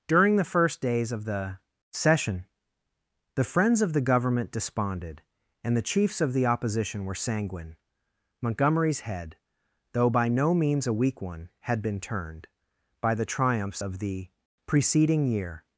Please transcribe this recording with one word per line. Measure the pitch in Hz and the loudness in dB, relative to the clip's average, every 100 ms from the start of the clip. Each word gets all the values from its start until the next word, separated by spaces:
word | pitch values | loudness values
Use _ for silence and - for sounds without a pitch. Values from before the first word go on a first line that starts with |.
| - | 4
During | 165 202 | 4 6
the | 208 | 4
first | 175 175 165 - | 2 2 2 0
days | 127 120 117 | 0 0 0
of | 113 | -4
the | 107 101 95 92 _ _ _ | -4 -4 -4 -10 _ _ _
Session, | - 156 160 - 92 - _ _ _ _ _ _ _ _ | 0 4 4 2 -6 -8 _ _ _ _ _ _ _ _
the | - | -4
friends | 123 180 214 226 | 0 2 2 2
of | 202 | 2
the | 151 | 0
government | 127 123 127 120 117 | 2 2 2 0 -2
desponded, | 110 - - 101 92 82 76 _ _ _ _ | -6 -6 -4 -4 -4 -8 -14 _ _ _ _
and | 117 | -2
the | 117 | -2
chiefs | - 202 202 - | 0 0 0 0
of | 151 | -2
the | 131 | 2
opposition | 123 120 117 110 104 101 | 0 0 0 -2 -4 -4
were | 95 | -6
sanguine. | 95 - 107 101 92 82 80 _ _ _ _ _ _ | -4 -4 -4 -4 -6 -12 -16 _ _ _ _ _ _
Montgomery's | 120 110 139 160 160 143 | -4 2 2 2 0 -2
head, | - 92 82 - _ _ _ _ _ | -6 -8 -10 -16 _ _ _ _ _
though | 120 123 | 2 2
by | 120 117 | 4 2
no | 120 151 | 2 2
means | 175 151 147 127 | 2 2 2 0
a | |
weak | 107 131 - | 2 0 0
one, | 92 82 82 _ | -10 -10 -14 _
had | - 117 | -4 -2
been | 107 101 | -2 -4
turned | - 104 80 80 - _ _ _ _ _ | -4 -6 -6 -12 -18 _ _ _ _ _
by | 113 | -2
the | 110 | 0
triumphs | 110 - 127 117 98 - | -2 0 0 2 -2 -4
of | 98 92 | -6 -4
the | 101 95 92 _ _ _ - | -6 -6 -10 _ _ _ 0
preceding | 147 135 156 156 156 139 | 0 2 2 4 2 2
year. | 110 87 80 _ | 0 -4 -10 _